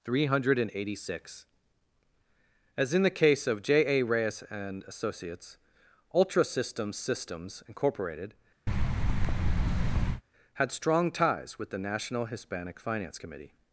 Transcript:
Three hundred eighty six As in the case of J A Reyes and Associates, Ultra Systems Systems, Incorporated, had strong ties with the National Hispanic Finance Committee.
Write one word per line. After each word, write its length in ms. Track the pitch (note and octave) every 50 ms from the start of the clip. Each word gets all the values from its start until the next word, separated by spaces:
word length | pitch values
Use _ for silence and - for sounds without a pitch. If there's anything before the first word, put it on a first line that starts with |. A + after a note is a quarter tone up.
| _
Three 220 | - B2 C#3 D3+
hundred 340 | C3+ C3+ C#3 B2 C3 C#3 B2 A#2 G2+ -
eighty 480 | G2 G2+ G#2 G#2 - - - F2 D#2+
six 240 | _ - - - - _ _ _ _ _ _ _ _ _ _ _ _ _ _ _ _ _ _ _ _ _ _ _ _ _ _
As 160 | - C#3 B2
in 120 | D3+ F#3 F#3+
the 80 | F#3
case 340 | F#3 - D#3+ D3+ C#3+ C#3+ -
of 160 | C3 A2+ G#2
J 380 | G2 - C#3+ D3+ C#3+ C3+ C#3 C3+
A 60 | B2+
Reyes 380 | A2+ A#2 A2+ A2+ G#2+ G#2 - - -
and 340 | G#2+ G#2 G2+ G2 F#2+ F#2+ -
Associates, 720 | - - - - G#2+ G2 - F#2 E2+ E2+ - - - - _ _ _ _ _ _ _ _ _ _ _ -
Ultra 280 | E3+ F#3 F#3 - F#3 D3+
Systems 540 | - - C3+ A#2+ - - A#2+ G#2+ G#2 G2
Systems, 640 | - - - A#2+ - - - F2+ D#2+ E2+ F#2+ - - -
Incorporated, 680 | - G#2+ - - C#3+ C#3 - G2 E2+ D#2+ D2+ F#2 G#2 - _ _ _ _ _ _ - - - - - - - - - - - - - - - - - - - - - - - - - - - - - - - _ _ _ _ _ _ _
had 160 | - C#3 B2+
strong 400 | - - - D#3+ D#3 E3 F3 E3
ties 480 | - - E3+ D#3 A#2 D2+ B1+ - - -
with 140 | G#2+ -
the 80 | - G2
National 460 | F#2+ G2+ G#2 G#2+ - - B2+ A#2+ A#2
Hispanic 520 | A2 A2+ G#2+ - _ G2+ F2+ F2 F2+ F2 -
Finance 400 | - A#2 A2 G#2+ F#2+ D2 -
Committee. 380 | - - E2+ D#2 C#2 D2 C#2+ _ _ _ _